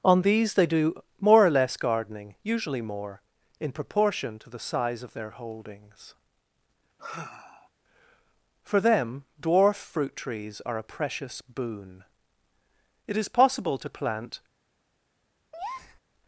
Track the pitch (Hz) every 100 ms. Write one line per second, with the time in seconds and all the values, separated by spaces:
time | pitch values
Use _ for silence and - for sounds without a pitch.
0 | - 180 185 220 220 - 165 160 156 -
1 | _ _ 202 220 190 139 127 - 127 113
2 | 107 107 104 - 208 226 226 123 110 101
3 | 101 98 _ _ _ _ 151 143 139 208
4 | 208 - 123 110 - 113 - 147 120 120
5 | 120 127 110 104 117 110 107 101 104 _
6 | - _ _ _ _ _ _ _ _ _
7 | - - - - - - _ _ _ _
8 | _ _ _ _ _ _ - 202 214 202
9 | 117 135 - _ 160 175 202 196 - 165
10 | 139 - 139 110 104 104 - 113 - -
11 | 143 - 131 - - 123 120 104 95 92
12 | - _ _ _ _ _ _ _ _ _
13 | - 208 202 - 262 - 180 135 139 -
14 | 131 110 117 - _ _ _ _ _ _
15 | _ _ _ _ _ 659 807 1017 - -
16 | _ _